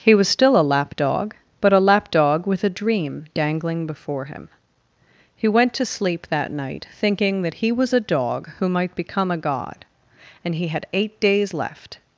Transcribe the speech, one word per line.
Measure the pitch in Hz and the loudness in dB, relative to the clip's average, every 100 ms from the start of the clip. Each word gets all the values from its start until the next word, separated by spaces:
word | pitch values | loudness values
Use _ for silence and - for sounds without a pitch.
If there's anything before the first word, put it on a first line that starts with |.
He | - | 6
was | 208 190 | 6 4
still | - 262 233 | 4 4 4
a | |
lapdog, | 147 139 139 - 139 135 214 - _ _ | 4 0 -2 -2 -2 -2 -4 -10 _ _
but | 202 | 4
a | 190 | 4
lapdog | 196 202 - 165 147 156 190 | 6 4 2 2 4 2 -2
with | 190 | -2
a | 202 | -2
dream | 185 208 220 147 139 151 | -2 -2 -2 -2 -8 -8
dangling | - 151 156 165 165 | -2 -2 -2 -2 -4
before | 160 151 - 139 | -6 -8 -8 -8
him. | 135 - - _ _ _ _ _ _ _ _ _ | -8 -12 -18 _ _ _ _ _ _ _ _ _
He | 220 | 2
went | 220 247 | 4 2
to | - | 0
sleep | 247 - 190 170 - | -6 -2 -2 -2 -4
that | 151 - | -4 -2
night | 147 135 143 - - | -6 -8 -10 -14 -4
thinking | 208 196 202 196 | -2 0 0 0
that | 175 | -4
he | - 226 | -2 -2
was | 240 254 | 0 0
a | 247 | 0
dog | 214 156 120 123 156 - | 0 -2 -2 -4 -8 -4
who | 185 | -2
might | 180 180 | 0 -2
become | - 165 - 185 | -6 -6 -2 -2
a | 170 | -2
god, | 156 131 - - - _ _ _ - _ | -2 -4 -6 -14 -20 _ _ _ -20 _
and | 175 | -6
he | 165 170 | -4 -2
had | 156 - | -4 -4
eight | 196 214 _ | -4 -4 _
days | 208 202 202 | 2 2 0
left. | 165 113 - - - _ | -4 -6 -8 -20 -20 _